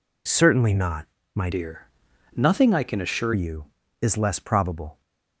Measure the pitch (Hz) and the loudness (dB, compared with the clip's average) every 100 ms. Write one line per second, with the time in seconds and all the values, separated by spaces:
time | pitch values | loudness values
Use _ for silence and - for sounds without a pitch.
0 | _ _ - - 165 123 113 98 90 78 | _ _ -6 4 4 6 2 2 0 -4
1 | - _ _ 101 90 90 82 80 - _ | -12 _ _ -6 -4 -4 -6 -12 -20 _
2 | _ _ _ - 135 196 262 170 127 104 | _ _ _ 0 0 4 2 2 -2 -4
3 | 90 - 117 107 85 78 73 _ _ _ | -4 -4 -2 -2 -2 -6 -12 _ _ _
4 | 117 107 104 - - 104 90 80 78 - | -2 0 -2 -2 -2 0 0 -6 -10 -16
5 | _ _ _ _ | _ _ _ _